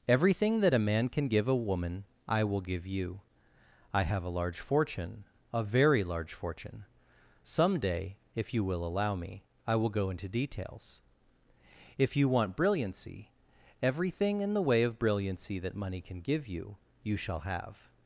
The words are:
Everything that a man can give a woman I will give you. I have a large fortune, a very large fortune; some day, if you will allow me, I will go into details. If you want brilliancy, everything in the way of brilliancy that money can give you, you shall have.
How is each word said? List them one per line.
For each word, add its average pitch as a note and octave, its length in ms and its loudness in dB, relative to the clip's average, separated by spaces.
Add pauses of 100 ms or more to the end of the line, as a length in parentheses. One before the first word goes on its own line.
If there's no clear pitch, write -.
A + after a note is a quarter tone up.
Everything G3 540 4
that F3+ 120 6
a A#2+ 60 6
man A2 300 4
can C#3+ 180 0
give G#2+ 200 4
a C3 80 4
woman F#2+ 500 -2 (220)
I A2 160 2
will G2+ 180 0
give F2+ 260 -4
you. F#2+ 340 -4 (720)
I G2+ 100 4
have F2+ 200 0
a F2 120 -4
large F2 240 -2
fortune, G#2+ 680 -2 (280)
a A#2 100 0
very B2 400 4
large E2+ 300 -4
fortune; - 520 -8 (580)
some F3+ 360 2
day, F#2 380 -2 (180)
if A2 160 -4
you A2+ 120 0
will F2+ 220 -2
allow G2 300 0
me, F#2 280 -10 (240)
I A2+ 80 2
will A2+ 140 2
go G#2 200 0
into F#2 180 -6
details. - 760 -6 (1000)
If C3+ 160 2
you C#3+ 120 4
want A2+ 280 2
brilliancy, A2 720 -2 (540)
everything F#3 580 0
in G3+ 140 -2
the G#3 60 2
way B2+ 200 6
of A#2 180 0
brilliancy G2 600 0
that F2+ 160 -6
money F#2 260 -4
can F2+ 180 -10
give C#3 280 -4
you, F#2+ 300 -8 (260)
you G#2+ 120 0
shall E2+ 260 -4
have. F#2 500 -8 (140)